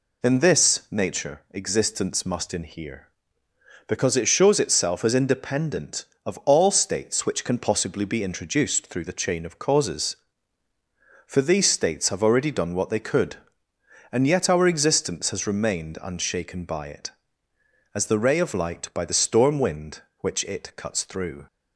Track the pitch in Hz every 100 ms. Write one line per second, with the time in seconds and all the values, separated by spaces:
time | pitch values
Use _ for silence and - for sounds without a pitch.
0 | _ _ 127 127 175 156 - - _ 104
1 | 92 - 73 71 _ 98 95 104 104 -
2 | 92 - 92 87 - 90 80 - 76 65
3 | _ _ _ _ _ _ _ - - -
4 | 131 123 107 - 196 202 - - 87 90
5 | 113 127 135 127 - 139 160 87 73 -
6 | - _ 110 - - 147 190 - - 73
7 | - - - - - 120 - 104 101 95
8 | 101 117 95 87 85 147 120 - - 90
9 | 82 - - 85 82 - - 143 120 73
10 | - - _ _ _ _ _ _ _ _
11 | _ - _ 139 135 196 180 - 87 76
12 | - 92 110 123 151 120 85 90 92 110
13 | - 139 92 - _ _ _ _ _ -
14 | - 123 135 180 - 180 180 160 151 151
15 | - 82 - 98 - 101 113 87 80 80
16 | 92 87 - 92 82 90 85 80 73 73
17 | - _ _ _ _ _ _ _ _ 104
18 | - 107 123 160 175 98 85 87 - -
19 | 87 - - 113 135 151 113 76 76 -
20 | _ _ 95 - - 98 - - - -
21 | - 95 90 69 76 _ _